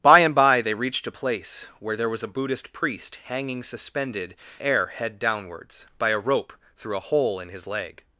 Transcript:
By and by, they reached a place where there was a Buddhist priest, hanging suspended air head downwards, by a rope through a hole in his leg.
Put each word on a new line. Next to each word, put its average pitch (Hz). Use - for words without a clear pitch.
By 160
and 160
by, 135
they 110
reached 123
a 117
place -
where 107
there 117
was 113
a 110
Buddhist 131
priest, -
hanging 127
suspended 110
air 123
head 113
downwards, 98
by 113
a 107
rope 120
through 104
a 95
hole 123
in 90
his 95
leg. 98